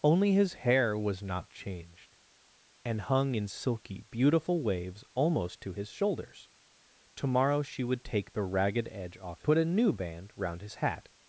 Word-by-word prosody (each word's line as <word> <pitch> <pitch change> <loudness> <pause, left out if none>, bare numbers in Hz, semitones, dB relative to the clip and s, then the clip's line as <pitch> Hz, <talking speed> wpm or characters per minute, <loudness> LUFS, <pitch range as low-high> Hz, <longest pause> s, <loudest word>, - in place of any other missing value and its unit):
Only 185 +7 +6
his 195 -2 +4
hair 120 -4 +4
was 105 -2 -2
not 90 -3 -5
changed, 85 -2 -12 0.7
and 115 -3 -2
hung 135 0 +2
in 105 -2 -1
silky 110 -3 -4
beautiful 160 +7 +3
waves 95 -1 -3
almost 130 - +1
to 95 - -7
his 100 +2 -7
shoulders. 200 -3 -3 0.7
Tomorrow 135 +2 +3
she 135 -2 -5
would 125 0 -2
take 105 -3 -2
the 105 - -2
ragged 100 +4 +1
edge 90 -3 -10
off 90 -2 -11
put 150 +1 +5
a 165 - +5
new 205 +6 +4
band 90 - -7
round 85 0 -4
his 105 +1 -11
hat. - - -2
115 Hz, 165 wpm, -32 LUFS, 95-145 Hz, 0.7 s, Only